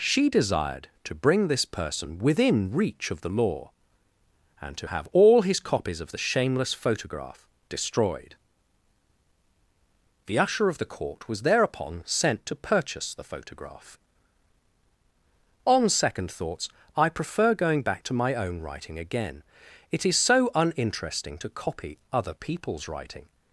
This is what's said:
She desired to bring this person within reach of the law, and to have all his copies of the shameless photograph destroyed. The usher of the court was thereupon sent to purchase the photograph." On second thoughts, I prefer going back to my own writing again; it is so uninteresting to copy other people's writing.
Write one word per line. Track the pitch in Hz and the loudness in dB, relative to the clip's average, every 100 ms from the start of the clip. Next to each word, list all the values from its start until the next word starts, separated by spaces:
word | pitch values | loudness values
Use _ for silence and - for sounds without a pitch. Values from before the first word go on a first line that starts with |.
She | - - 285 | 2 2 4
desired | 220 107 82 71 67 - _ | 4 2 0 0 -6 -14 _
to | - | -12
bring | 76 135 196 190 | 2 4 4 2
this | 135 | 0
person | - - 78 - 73 85 | -2 -4 -6 -6 -8 0
within | 123 156 254 131 95 | 2 4 4 4 2
reach | 135 202 - - | 0 -2 -2 -8
of | 90 | -4
the | - | -2
law, | 104 110 71 65 _ _ _ _ _ _ _ _ _ | 0 0 0 -10 _ _ _ _ _ _ _ _ _
and | 71 - | -12 -10
to | - | -6
have | 82 80 | -6 0
all | 175 214 240 | 6 8 8
his | 185 180 | 4 -2
copies | - 135 - 120 | 0 -2 -2 -8
of | 120 | -8
the | - | -8
shameless | - 135 127 127 131 | -2 0 0 0 -2
photograph | - 127 107 - 76 65 - _ _ _ | -2 -2 -2 -4 -10 -10 -16 _ _ _
destroyed. | 80 - - 104 71 - - _ _ _ _ _ _ _ _ _ _ _ _ _ _ _ _ _ _ - | -8 -2 0 0 0 -12 -20 _ _ _ _ _ _ _ _ _ _ _ _ _ _ _ _ _ _ -4
The | 104 | 0
usher | 196 - 202 | 0 2 0
of | 151 | 0
the | |
court | - - 71 85 - | -8 -6 -8 -8 -8
was | 104 | -4
thereupon | 131 226 208 - 71 85 | 2 2 2 -2 -10 -10
sent | - - 165 107 | -4 0 0 0
to | - | -4
purchase | 151 - 208 - - - | -10 0 0 0 -8 -10
the | - | -10
photograph." | - 71 - - 73 71 - - _ _ _ _ _ _ _ _ _ _ _ _ _ _ _ _ | -12 -12 -12 -14 -14 -14 -20 -20 _ _ _ _ _ _ _ _ _ _ _ _ _ _ _ _
On | - 254 226 | 4 6 6
second | - 131 - 92 | 2 0 -2 -6
thoughts, | - 82 85 - _ _ | -4 -6 -6 -12 _ _
I | - 160 | 2 2
prefer | - 160 - 226 | 2 -4 2 2
going | 220 170 151 | 4 2 2
back | 107 95 | 0 -4
to | - 127 | -2 0
my | 123 | 0
own | 120 92 87 | 0 -2 -4
writing | 78 71 - 80 | -8 -10 -10 -12
again; | 82 120 98 69 _ _ - - _ | -6 -4 -4 -8 _ _ -20 -20 _
it | 170 | -2
is | 190 170 | 2 2
so | - 254 247 | 4 4 4
uninteresting | 160 165 160 113 - 82 - - 73 | 2 2 2 -2 -2 -8 -8 -10 -10
to | - | -10
copy | - - - 76 76 _ | -6 -6 -6 -12 -14 _
other | 127 92 | -4 -4
people's | 80 - 170 - 80 - | -8 -8 -6 -6 -8 -8
writing. | 73 69 69 69 _ _ | -10 -10 -16 -18 _ _